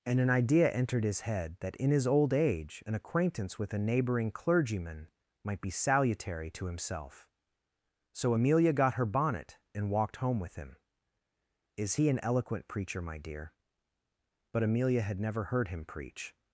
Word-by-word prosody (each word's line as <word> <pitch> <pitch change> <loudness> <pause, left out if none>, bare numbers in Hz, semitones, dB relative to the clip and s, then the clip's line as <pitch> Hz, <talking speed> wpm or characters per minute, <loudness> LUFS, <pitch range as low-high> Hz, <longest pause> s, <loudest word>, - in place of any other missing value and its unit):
And 125 +1 +1
an 125 0 +4
idea 125 +7 +5
entered 125 -2 0
his 105 -2 0
head 95 -7 -5
that 95 0 -7
in 135 +3 +1
his 140 -3 +3
old 145 +1 +4
age 135 - 0
an 110 - -4
acquaintance 160 - -2
with 105 -1 -5
a - - -2
neighboring 120 +1 +1
clergyman 95 - -1 0.3
might 100 -3 -5
be 95 - -6
salutary 100 -8 +1
to 95 - -7
himself. 85 0 -7 0.9
So 120 -2 +1
Amelia 155 +8 +5
got 135 -3 +3
her 125 0 0
bonnet 105 - -1 0.2
and 105 -1 -3
walked 110 +1 0
home 125 -2 0
with 90 -4 -8
him. 70 -6 -13 1.0
"Is 105 -1 0
he 150 +3 +3
an 130 -3 +1
eloquent 115 -2 -2
preacher, 95 -3 -6
my 80 -2 -8
dear?" 75 +1 -12 1.0
But 115 - 0
Amelia 120 +3 +2
had 100 -2 -4
never 110 0 -3
heard 125 -4 -1
him 85 -4 -8
preach. 70 -7 -11
110 Hz, 165 wpm, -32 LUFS, 95-125 Hz, 1.0 s, idea